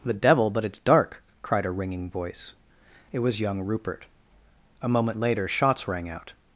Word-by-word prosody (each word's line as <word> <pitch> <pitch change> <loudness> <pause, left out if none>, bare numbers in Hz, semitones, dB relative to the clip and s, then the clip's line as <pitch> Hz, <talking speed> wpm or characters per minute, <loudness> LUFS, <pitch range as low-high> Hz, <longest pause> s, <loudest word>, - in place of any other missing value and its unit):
"The 120 - -1
devil, 110 +2 +5
but 110 +2 -2
it's 100 - -6
dark!" - - +4 0.2
cried 100 - 0
a 90 - -2
ringing 90 -1 -6
voice. 90 0 -8 0.6
It - - -4
was 120 -2 0
young 100 -3 -2
Rupert. 110 +4 -5 0.7
A - - -3
moment 115 -2 +1
later, 115 -4 0
shots 135 +3 +2
rang 90 -3 -4
out. 85 0 -12
105 Hz, 175 wpm, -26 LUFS, 95-115 Hz, 0.7 s, devil